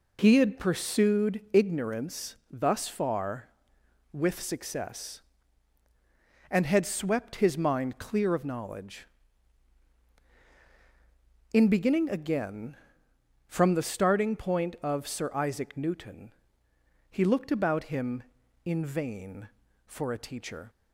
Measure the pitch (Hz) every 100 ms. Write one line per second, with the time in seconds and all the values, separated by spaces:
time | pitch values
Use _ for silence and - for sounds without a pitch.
0 | _ - 208 262 240 - 190 151 - -
1 | 208 208 214 208 - 190 202 160 113 110
2 | 151 - - - _ 123 143 208 - -
3 | 143 107 95 117 - _ _ _ _ _
4 | _ 147 170 175 - 160 - 139 101 -
5 | - - _ _ _ _ _ _ _ _
6 | _ _ _ _ - 185 151 196 180 -
7 | 190 226 - - 196 147 160 131 131 -
8 | - 208 202 165 139 123 104 104 98 -
9 | - _ _ _ _ _ _ _ _ _
10 | _ _ _ _ _ _ _ _ _ _
11 | _ _ _ _ _ 220 220 196 220 311
12 | 320 185 151 151 101 104 120 143 - _
13 | _ _ _ _ _ - 180 170 - -
14 | 190 202 214 214 190 180 170 170 147 143
15 | 139 - 151 139 147 135 127 - 151 180
16 | 107 90 104 _ _ _ _ _ _ _
17 | _ - 185 254 - 233 180 156 - 147
18 | 123 123 - _ _ _ 175 165 151 143
19 | 139 101 95 98 98 _ _ _ _ -
20 | 139 117 - 123 - 87 104 _ _